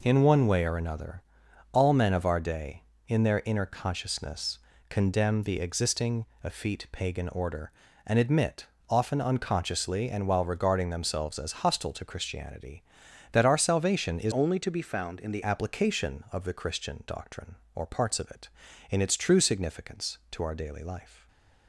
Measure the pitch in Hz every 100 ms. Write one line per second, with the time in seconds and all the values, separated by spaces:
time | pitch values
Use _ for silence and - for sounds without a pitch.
0 | 123 135 143 147 117 92 82 85 82 78
1 | 80 90 _ _ _ - - 127 139 139
2 | 104 92 90 87 82 80 73 - _ _
3 | - 113 110 104 - 107 95 - 95 90
4 | - - 76 76 - - _ - - -
5 | 98 101 107 107 104 90 87 - 120 -
6 | 117 117 110 _ - - 107 101 - -
7 | 92 90 87 - 87 76 78 _ - _
8 | - 110 120 156 104 - - _ - 117
9 | - 147 131 131 - 95 85 87 - 95
10 | 127 104 95 92 87 90 95 95 87 85
11 | 80 78 78 - 76 - 175 - - -
12 | - 87 - 73 69 - 65 78 _ -
13 | - - - 113 120 151 - 165 175 196
14 | - 82 107 127 151 185 190 170 - 104
15 | 87 90 107 104 104 101 110 - 214 -
16 | 73 69 - 95 90 - 82 - - 71
17 | - - - - - 90 _ - 82 -
18 | 113 - - - - - - - - 98
19 | 98 - - 185 - 98 85 - - -
20 | - - _ - 82 80 76 73 80 90
21 | - - _ _ _ _